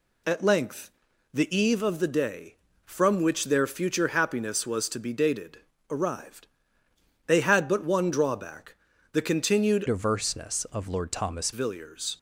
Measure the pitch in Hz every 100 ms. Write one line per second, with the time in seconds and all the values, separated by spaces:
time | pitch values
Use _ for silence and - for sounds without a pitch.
0 | _ _ - 170 196 196 117 - - _
1 | _ _ _ 127 151 185 214 220 214 165
2 | 165 143 123 87 85 _ _ _ - -
3 | 190 202 160 160 135 139 139 - 175 175
4 | 165 165 160 127 110 104 123 113 - 120
5 | 120 120 156 117 82 - _ _ _ 143
6 | 180 127 - - _ _ _ _ _ _
7 | _ _ - 165 147 196 143 202 147 185
8 | 180 143 147 113 87 78 - _ _ _
9 | _ 156 156 160 - 208 214 208 190 101
10 | 107 107 - 85 82 - - 110 95 92
11 | 85 - 95 85 - 110 127 90 78 80
12 | - -